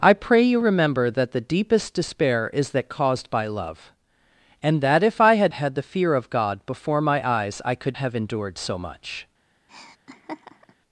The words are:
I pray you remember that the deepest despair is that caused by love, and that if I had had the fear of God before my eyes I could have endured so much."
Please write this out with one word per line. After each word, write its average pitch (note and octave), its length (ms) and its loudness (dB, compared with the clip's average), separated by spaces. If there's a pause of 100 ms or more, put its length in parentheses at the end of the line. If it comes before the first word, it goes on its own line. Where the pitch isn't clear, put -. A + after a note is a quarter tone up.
I F#3+ 100 8
pray A#3 280 4
you B3 180 2
remember D#3 520 2
that A#2+ 220 -2
the B2 100 -2
deepest G#3 520 0
despair B2 600 -2
is C#3+ 160 -2
that C3 180 -2
caused C3 420 -2
by A2 180 -2
love, F2+ 440 -10 (680)
and D#3 180 0
that C#3+ 240 4
if A3+ 160 0
I A3+ 140 6
had G3+ 200 2
had C#3+ 200 -4
the C#3 80 -4
fear F3 320 -2
of B2+ 160 -2
God G#2 380 -2
before D3 340 -4
my C#3+ 260 0
eyes G#2+ 380 -2
I B2 80 -2
could B2+ 240 -6
have C3 180 -6
endured G#2+ 440 -6
so G2 200 -6
much." - 500 -14 (1600)